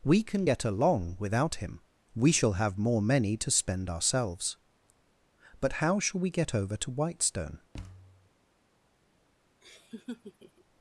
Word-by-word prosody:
"We 175 Hz, +10 st, +5 dB
can 205 Hz, -3 st, -2 dB
get 140 Hz, -8 st, +1 dB
along 95 Hz, -4 st, +1 dB
without 105 Hz, -2 st, -1 dB
him. -, -, -12 dB, 0.3 s
We 135 Hz, +8 st, +5 dB
shall 120 Hz, -9 st, +4 dB
have 105 Hz, 0 st, -2 dB
more 115 Hz, +1 st, +1 dB
many 110 Hz, -2 st, +2 dB
to 140 Hz, -, -4 dB
spend 95 Hz, -5 st, +2 dB
ourselves." 90 Hz, +1 st, -1 dB, 1.0 s
"But 135 Hz, +3 st, -2 dB
how 185 Hz, +6 st, +3 dB
shall 190 Hz, -1 st, -1 dB
we 185 Hz, 0 st, -1 dB
get 165 Hz, -6 st, -2 dB
over 105 Hz, 0 st, -2 dB
to 130 Hz, -, -5 dB
Whitestone?" 145 Hz, -, -2 dB
115 Hz, 120 wpm, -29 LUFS, 100-155 Hz, 1.0 s, We